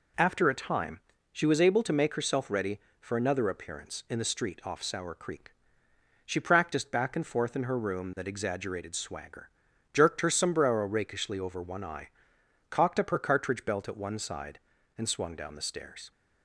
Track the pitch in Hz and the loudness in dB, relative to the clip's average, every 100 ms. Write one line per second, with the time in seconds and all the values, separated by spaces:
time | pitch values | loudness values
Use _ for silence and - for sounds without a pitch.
0 | _ - 175 - 165 135 - 143 82 80 | _ 2 2 4 2 2 -2 -2 -2 -10
1 | _ _ _ - 156 156 180 208 226 151 | _ _ _ 0 4 6 6 6 2 2
2 | 151 - - 139 - 101 98 104 _ _ | 2 0 0 -2 0 -2 -2 -6 _ _
3 | - 117 123 139 104 87 - 73 69 - | -4 0 2 2 0 -2 -10 -14 -12 -14
4 | - 117 113 - 113 - 95 90 - 101 | -6 -4 -2 -2 -4 -6 -8 -8 -6 -8
5 | 90 82 - - - _ _ _ _ _ | -8 -10 -12 -12 -16 _ _ _ _ _
6 | _ _ - 160 - 170 - 139 - 120 | _ _ -4 -4 4 4 4 -4 -2 -2
7 | 131 165 165 120 120 - 123 131 104 92 | 0 -4 -2 -2 0 -2 -2 -2 -2 -4
8 | 92 92 92 101 98 90 95 90 87 82 | -6 -6 -8 -4 -4 -4 -4 -6 -6 -10
9 | - 82 - - - _ _ _ _ - | -8 -12 -12 -18 -20 _ _ _ _ 6
10 | 160 - 170 - 180 160 139 113 101 107 | 6 6 0 2 2 4 4 4 2 0
11 | 101 - - 98 92 90 87 92 90 76 | -2 -6 -6 -4 -4 -6 -8 -8 -8 -10
12 | - _ _ _ _ _ _ - 175 - | -12 _ _ _ _ _ _ 2 4 4
13 | - 175 - 139 - 120 - 101 - 104 | 0 -2 2 2 2 -2 -2 -4 -4 -8
14 | 101 107 - 76 71 - _ _ _ - | -6 -6 -6 -8 -8 -14 _ _ _ -6
15 | 113 - 87 80 76 73 - 71 71 - | -4 -2 -4 -6 -12 -8 -8 -8 -14 -16
16 | - _ _ _ | -20 _ _ _